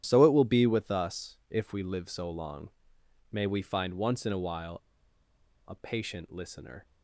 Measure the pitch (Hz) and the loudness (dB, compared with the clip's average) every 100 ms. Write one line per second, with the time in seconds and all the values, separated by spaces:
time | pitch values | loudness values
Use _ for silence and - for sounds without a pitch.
0 | - 123 151 143 123 120 120 110 - 98 | 6 8 8 8 6 6 6 4 0 -2
1 | 90 - - - _ 110 104 101 92 95 | -2 -6 -14 -20 _ -6 -4 -6 -4 -6
2 | 87 - 87 82 78 73 - _ _ _ | -6 -8 -8 -6 -8 -10 -14 _ _ _
3 | _ _ _ 104 101 101 - 98 92 90 | _ _ _ -4 -2 -2 -2 -4 -4 -2
4 | 110 127 110 98 90 82 82 85 _ _ | -2 -2 -2 -4 -4 -6 -8 -14 _ _
5 | _ _ _ _ _ _ - - - 113 | _ _ _ _ _ _ -20 -16 -6 -6
6 | 107 92 80 87 87 - 69 - _ _ | -6 -10 -12 -12 -12 -14 -16 -18 _ _